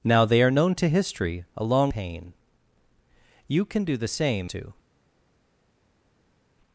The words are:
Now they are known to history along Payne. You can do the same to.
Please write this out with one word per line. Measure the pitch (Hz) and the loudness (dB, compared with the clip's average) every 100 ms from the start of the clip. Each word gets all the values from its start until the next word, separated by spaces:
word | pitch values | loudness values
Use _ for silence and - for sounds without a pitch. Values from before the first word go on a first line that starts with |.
Now | 117 117 | 4 4
they | 113 120 | 6 4
are | 127 | 4
known | 135 175 | 4 2
to | 180 170 | 0 0
history | 170 190 - 87 87 87 | 0 -2 -4 -4 -4 -12
along | - 110 131 139 | -8 0 2 0
Payne. | 113 90 85 85 - _ _ _ _ _ _ _ _ _ _ _ | -2 -8 -10 -16 -20 _ _ _ _ _ _ _ _ _ _ _
You | 147 | -2
can | 208 220 | 0 -4
do | 185 127 | -2 -2
the | 113 | -4
same | - 151 104 90 | -2 -2 -2 -6
to. | 92 95 - _ _ _ _ _ _ _ _ _ _ _ _ _ _ _ _ _ _ _ | -10 -12 -18 _ _ _ _ _ _ _ _ _ _ _ _ _ _ _ _ _ _ _